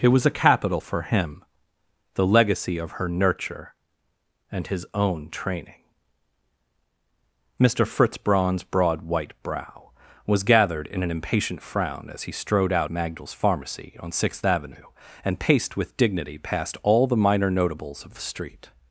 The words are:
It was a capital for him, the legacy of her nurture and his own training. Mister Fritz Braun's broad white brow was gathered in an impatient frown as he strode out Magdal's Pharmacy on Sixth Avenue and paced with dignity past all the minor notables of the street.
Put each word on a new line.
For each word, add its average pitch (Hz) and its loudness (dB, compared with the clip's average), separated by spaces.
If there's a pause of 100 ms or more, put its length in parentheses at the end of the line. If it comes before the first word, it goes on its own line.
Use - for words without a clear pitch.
It 127 4
was 123 4
a - 4
capital 107 2
for 85 -4
him, 82 -2 (720)
the 95 2
legacy 98 4
of 82 -6
her 92 -6
nurture 87 -2 (760)
and 90 -4
his 90 -6 (120)
own 90 0
training. - -8 (1700)
Mister 123 4
Fritz - 0
Braun's 92 2
broad 87 0
white 82 -4 (100)
brow - -10 (340)
was 101 0
gathered 98 4
in 90 -4
an 87 -2
impatient 85 -4
frown 76 -6
as 76 -12
he - -10
strode 95 0
out 80 0
Magdal's 82 -6
Pharmacy 78 -2
on 85 -10
Sixth - -4
Avenue 78 -2 (360)
and 90 -2
paced - 2
with 95 -4
dignity 85 0
past 80 -6
all 117 4
the 123 0
minor 101 4
notables 78 -2
of - -20
the - -16
street. - -12 (200)